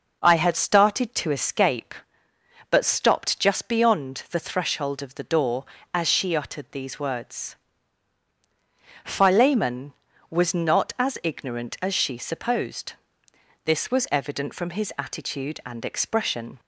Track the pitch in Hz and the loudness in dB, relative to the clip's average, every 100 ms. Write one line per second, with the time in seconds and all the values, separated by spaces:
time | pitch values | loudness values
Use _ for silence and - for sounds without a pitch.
0 | _ _ 175 170 175 170 - 202 208 - | _ _ 4 6 4 0 4 6 6 4
1 | 175 - 165 143 - - 185 123 _ - | -4 -2 -2 -2 -2 2 2 2 _ -20
2 | _ _ _ _ _ - - - - - | _ _ _ _ _ -20 2 2 2 0
3 | 135 - - - 196 - - 226 233 190 | 2 2 0 0 0 0 -2 2 4 2
4 | 131 135 - 170 - 185 170 - 143 139 | -2 -10 -6 -6 -2 -4 -2 -4 -4 -4
5 | 135 - 135 160 131 123 - - - 175 | -8 -10 0 0 2 -2 -8 -20 -6 -2
6 | 165 - 190 160 143 - 135 139 131 - | 0 0 0 -2 -2 -12 -10 -10 -10 -4
7 | 143 123 117 - - - _ _ _ _ | -4 -4 -6 -12 -14 -16 _ _ _ _
8 | _ _ _ _ _ _ _ _ _ - | _ _ _ _ _ _ _ _ _ -18
9 | - - 190 190 269 262 131 123 139 _ | -12 4 6 8 6 4 0 -2 -10 _
10 | _ _ _ 165 175 175 165 175 - - | _ _ _ 0 2 2 4 4 2 -2
11 | 262 - 170 143 135 120 120 - 196 190 | -2 0 -4 -4 -6 -4 -6 -4 -4 -2
12 | - 120 - - - 240 123 - - - | -4 -6 -8 -6 -2 -2 -2 -8 -14 -18
13 | _ _ _ _ _ _ - 160 - 262 | _ _ _ _ _ _ -2 -2 2 0
14 | 247 143 139 - 143 - 175 170 208 - | 2 -2 -2 -4 -6 -4 -6 -4 -4 -6
15 | 135 - - 139 135 160 123 117 123 - | -8 -10 -8 -6 -6 -8 -10 -8 -8 -6
16 | - 220 - 120 117 139 | -2 -2 -2 -6 -8 -14